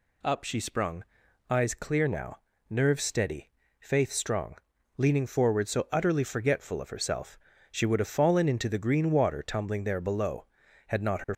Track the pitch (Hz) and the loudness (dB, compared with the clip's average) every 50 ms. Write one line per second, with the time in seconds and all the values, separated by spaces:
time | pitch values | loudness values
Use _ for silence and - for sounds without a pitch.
0 | _ _ _ _ - 156 143 - - - - 117 - - _ 117 107 87 82 90 | _ _ _ _ -4 -4 -4 -2 -4 -6 -6 -4 -6 -4 _ -2 -2 -2 -4 -8
1 | - _ _ _ _ _ _ _ _ _ 127 127 123 120 - - - - 151 151 | -14 _ _ _ _ _ _ _ _ _ 0 0 0 0 -2 -8 -6 -2 0 0
2 | 156 139 107 71 62 60 - - _ _ _ _ _ _ 107 120 131 139 143 139 | 2 0 0 -4 -6 -8 -12 -16 _ _ _ _ _ _ -2 2 2 2 2 0
3 | - - - 120 104 90 78 71 - _ _ _ _ _ _ _ - - 139 139 | -2 -2 0 -2 -2 -2 -4 -8 -10 _ _ _ _ _ _ _ -4 0 2 2
4 | 135 - - - - - 113 98 69 55 - - _ _ _ _ _ _ _ - | 2 0 -2 -6 -2 -2 -2 -2 -2 -6 -12 -20 _ _ _ _ _ _ _ 0
5 | 131 143 143 143 131 - - 139 127 117 107 104 104 - - 127 - _ - 160 | 2 2 4 2 0 0 0 2 4 4 4 2 0 0 -2 -2 -2 _ -2 0
6 | 170 180 165 147 131 - - 120 107 139 143 - - - 92 71 65 - - 64 | 0 2 0 0 -2 -2 -4 -2 0 0 0 0 -2 -6 -6 -6 -6 -8 -6 -6
7 | - - 85 60 - - - - _ _ _ _ - _ - - 117 110 113 104 | -2 -2 -2 -4 -6 -12 -18 -20 _ _ _ _ -20 _ -2 0 2 2 4 2
8 | 101 - - - 147 165 175 180 170 156 127 113 - 113 107 104 90 117 135 151 | 2 0 2 4 4 4 6 4 4 4 2 2 0 -2 -2 -2 0 2 2 2
9 | 156 165 156 147 127 95 76 71 - - - 107 104 101 107 101 98 104 98 92 | 2 4 4 4 4 2 0 -4 -8 -4 -4 -4 -2 -2 -4 -2 -2 -2 -2 -2
10 | 87 98 101 104 104 90 67 57 - _ _ _ _ _ _ - _ - - 101 | -2 -2 0 0 0 -2 -2 -6 -12 _ _ _ _ _ _ -20 _ -4 -4 -2
11 | 104 107 98 - - - 98 | 0 -2 -2 -2 -4 -6 -6